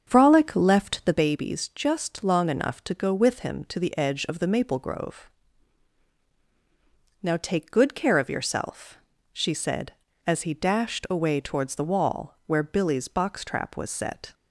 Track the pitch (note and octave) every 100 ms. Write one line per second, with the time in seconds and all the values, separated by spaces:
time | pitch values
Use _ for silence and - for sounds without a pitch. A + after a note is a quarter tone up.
0 | _ B3 C#4 D#4+ D#4 F3+ F#3 G3 - -
1 | - E3+ D3+ D3 - - - - C#4+ D#4+
2 | - - F#3+ F3+ E3+ C3+ - - - F#3
3 | G3 F#3+ A#3+ B3 - - - F3+ F3 -
4 | C#3 C#3 - E3 F3 G3+ - C3 - -
5 | - - - _ _ _ _ _ _ _
6 | _ _ _ _ _ _ _ _ _ _
7 | _ _ F#3 E3+ - E3+ - G#3+ A#3+ -
8 | D4+ E3 C3 - - - - - - -
9 | _ _ _ - - D3+ - - C3+ _
10 | _ _ - E3 E3+ D3+ F#3 G#3+ A#3 -
11 | - F3+ D#3+ C#3+ - C#3+ C3+ - D3+ F#3+
12 | D3+ - - _ - D#3 D3+ G3 F3+ C3+
13 | - - F#3+ - - - - - - -
14 | - - - _ _